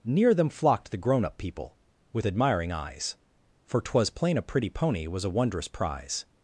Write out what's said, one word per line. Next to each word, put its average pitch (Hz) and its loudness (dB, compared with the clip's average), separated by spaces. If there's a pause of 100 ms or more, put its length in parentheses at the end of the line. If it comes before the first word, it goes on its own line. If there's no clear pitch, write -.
Near 196 4
them 165 4
flocked - 2
the 110 -4
grown 117 2
up - -2
people, 73 -8 (340)
With 113 -2
admiring 95 0
eyes. 76 -8 (500)
For 120 0
'twas 113 2
plain 170 0
a - -2
pretty 117 -2
pony 101 -2
Was 90 -6
a 98 -2
wondrous 98 -2
prize. 69 -6 (200)